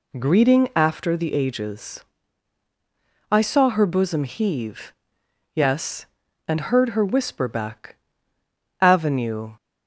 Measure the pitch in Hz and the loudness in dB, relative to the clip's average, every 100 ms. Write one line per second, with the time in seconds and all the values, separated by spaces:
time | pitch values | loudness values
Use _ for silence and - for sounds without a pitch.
0 | _ 127 135 190 233 254 254 - 156 156 | _ -6 2 4 6 4 4 2 0 0
1 | 175 165 165 143 131 120 107 104 - - | -4 -2 -2 0 -2 -4 -8 -8 -14 -16
2 | _ _ _ _ _ _ _ _ _ _ | _ _ _ _ _ _ _ _ _ _
3 | _ _ _ 214 220 285 262 208 202 185 | _ _ _ 0 2 2 2 2 0 2
4 | 190 160 135 - 214 143 110 - - _ | 0 -2 -4 -2 -2 -2 -6 -10 -18 _
5 | _ _ _ _ _ - 139 143 - - | _ _ _ _ _ -2 0 0 -6 -12
6 | - _ _ _ - 160 - 247 247 208 | -16 _ _ _ -6 -4 0 2 2 0
7 | 202 262 - - 123 117 107 - - - | 0 0 -4 -4 -4 -4 -6 -10 -20 -20
8 | _ _ _ _ _ _ _ _ 185 185 | _ _ _ _ _ _ _ _ 4 4
9 | 156 135 117 110 110 107 _ _ | 2 -2 -2 -6 -10 -16 _ _